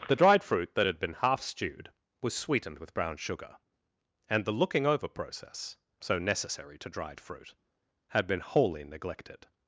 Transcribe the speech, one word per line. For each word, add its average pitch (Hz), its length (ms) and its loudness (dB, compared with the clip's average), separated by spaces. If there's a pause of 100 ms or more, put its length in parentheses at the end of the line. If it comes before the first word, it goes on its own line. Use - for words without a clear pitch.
The 139 80 6
dried 190 280 8
fruit 87 320 0
that 104 120 4
had 87 140 0
been 82 160 -4
half 131 260 2
stewed, - 500 -8 (300)
was 120 140 -4
sweetened 104 440 -2
with - 160 -14
brown 82 220 -2
sugar, - 400 -8 (720)
and 107 160 2
the 113 60 0
looking 139 360 2
over 147 200 2
process, - 720 -10 (240)
so 95 160 0
necessary 82 640 -4
to - 100 -12
dried 78 320 -8
fruit, - 340 -14 (540)
had 101 180 2
been 90 140 2
wholly 85 440 2
neglected. 78 600 -10 (220)